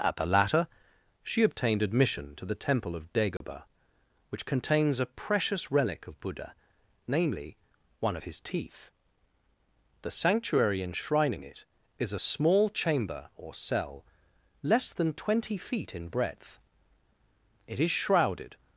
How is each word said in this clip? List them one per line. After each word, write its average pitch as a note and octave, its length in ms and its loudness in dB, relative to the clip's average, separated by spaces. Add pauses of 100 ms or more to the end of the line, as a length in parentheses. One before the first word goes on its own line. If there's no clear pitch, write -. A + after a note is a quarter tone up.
At E2+ 140 0
the - 100 -2
latter G2+ 420 4 (560)
she - 200 0
obtained A2+ 400 2
admission G2 540 0
to - 80 -12
the F#2 100 -4
temple G#2+ 400 -2
of D#2+ 180 -10
Dagoba, F2 520 -2 (640)
which - 180 -10
contains D3 520 2
a B2+ 60 2
precious - 680 -2
relic B2 360 0
of D#2 120 -14
Buddha, D#2+ 360 -8 (520)
namely, A#2 500 -2 (420)
one G2+ 180 0
of D#2+ 80 -8
his E2+ 160 -10
teeth. - 500 -6 (1120)
The - 100 -4
sanctuary C3+ 720 2
enshrining G2 600 0
it - 220 -16 (320)
is G#2 160 -2
a F#2+ 60 -2
small G3 520 4
chamber G2+ 680 -2
or E2 200 -12
cell, D2 500 -2 (560)
less G#3+ 320 2
than D#3+ 200 2
twenty G#3+ 440 -2
feet - 380 -6
in E2+ 120 -6
breadth. G2+ 520 -4 (1080)
It A2 140 -6
is E3+ 100 2
shrouded G#2+ 680 2 (180)